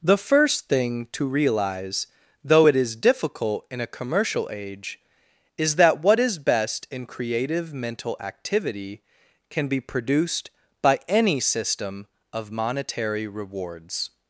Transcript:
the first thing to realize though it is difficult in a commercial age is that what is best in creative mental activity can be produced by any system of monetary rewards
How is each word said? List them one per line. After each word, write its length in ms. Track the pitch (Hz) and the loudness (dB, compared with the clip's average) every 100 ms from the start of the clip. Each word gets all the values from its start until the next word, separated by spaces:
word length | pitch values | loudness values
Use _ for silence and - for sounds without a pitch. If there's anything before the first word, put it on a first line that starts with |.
the 140 | 160 196 | 4 2
first 500 | - 277 302 - - | 4 4 4 0 0
thing 400 | 135 123 120 117 | 0 0 -6 -8
to 160 | - 135 | -4 -2
realize 800 | 139 143 107 98 95 95 - - _ _ _ | 2 2 2 -2 -4 -6 -8 -8 _ _ _
though 240 | 135 160 156 | 4 8 8
it 100 | 131 | 6
is 200 | 120 113 | 0 2
difficult 680 | 214 262 156 - 110 104 _ | 2 2 -4 -2 -4 -4 _
in 100 | 123 | -8
a 60 | 117 | -8
commercial 600 | - 123 170 226 131 101 | -8 -2 -2 0 -2 -4
age 500 | 104 101 98 - - _ _ _ _ _ - | -6 -8 -10 -12 -14 _ _ _ _ _ -2
is 180 | 156 151 | 0 6
that 240 | 170 151 | 6 6
what 160 | 180 220 | 4 4
is 200 | 254 175 | 2 0
best 500 | 139 117 110 - - | 2 2 0 -6 -8
in 160 | 131 123 | -10 -10
creative 680 | - 120 117 135 170 165 | -6 -2 0 0 -2 -4
mental 420 | 143 120 117 120 - | -6 -6 -6 -6 -6
activity 840 | 101 - - 208 170 101 98 104 _ _ _ _ _ | -8 -10 -2 -2 -2 -6 -8 -12 _ _ _ _ _
can 160 | - 143 | -4 -2
be 140 | 135 | -2
produced 680 | - 131 120 143 170 - - _ _ _ | -2 -6 0 0 0 -4 -8 _ _ _
by 200 | 143 135 - | 2 2 2
any 320 | 208 220 139 | 2 2 2
system 680 | - 117 107 - 101 98 101 _ _ | 0 -2 -4 -4 -6 -8 -14 _ _
of 180 | 113 107 | -10 -8
monetary 760 | 110 113 135 139 - 110 107 107 | -4 -4 -4 -6 -6 -4 -4 -4
rewards 840 | 104 98 98 90 85 82 - - _ | -8 -8 -6 -6 -10 -10 -8 -8 _